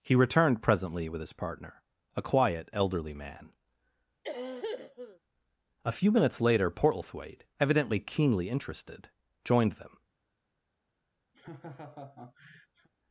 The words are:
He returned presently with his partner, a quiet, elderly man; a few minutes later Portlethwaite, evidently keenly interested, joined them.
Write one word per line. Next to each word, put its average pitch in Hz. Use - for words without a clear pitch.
He -
returned 127
presently 87
with 80
his 78
partner, 82
a 104
quiet, 98
elderly 90
man; 71
a 117
few 202
minutes 196
later 113
Portlethwaite, 80
evidently 139
keenly 110
interested, -
joined 120
them. -